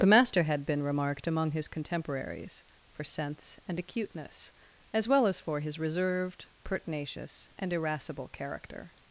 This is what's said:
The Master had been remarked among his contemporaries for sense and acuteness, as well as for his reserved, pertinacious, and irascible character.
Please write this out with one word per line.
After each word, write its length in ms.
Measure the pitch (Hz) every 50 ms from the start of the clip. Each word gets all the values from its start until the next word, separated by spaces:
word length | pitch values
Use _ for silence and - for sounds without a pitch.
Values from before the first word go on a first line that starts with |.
The 60 | 190
Master 340 | 196 214 233 254 - - 175
had 240 | 160 151 151 143 143
been 160 | - 147 147
remarked 460 | 143 143 143 147 143 143 143 - -
among 240 | 165 160 160 160 156
his 160 | 147 160 147
contemporaries 960 | - - 160 151 - 175 165 160 - 139 131 - - 85 80 - 190 - - - - - - - -
for 120 | - - 151
sense 560 | - - - 151 147 151 - - - - - -
and 100 | - 175
acuteness, 720 | 165 175 - - 233 220 - - 165 147 - - - - - - - - - - - - - -
as 120 | 220 214
well 200 | 226 269 277 247
as 120 | 202 180 -
for 200 | - - 151 147
his 180 | 147 151 147
reserved, 720 | 160 160 156 156 175 185 185 180 185 185 185 - - - - - - -
pertinacious, 880 | - 196 - - - 160 147 143 - - - 123 143 - - - - - -
and 120 | 196 180
irascible 560 | 175 170 160 156 151 147 - - 143 147 131
character. 680 | 131 - - 139 139 147 - - - - - - 170 - - - -